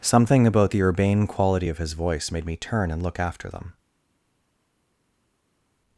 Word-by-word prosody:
Something 120 0 +5
about 105 -4 +3
the 100 - -1
urbane 100 +3 +2
quality 95 -2 -1
of 80 0 -6
his 80 -2 -6
voice 85 0 -4
made 80 -3 -6
me 80 0 -7
turn 95 +2 -4
and 80 +2 -6
look 90 -1 -6
after 90 -1 -6
them. 90 -1 -15
95 Hz, 150 wpm, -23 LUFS, 85-100 Hz, -, Something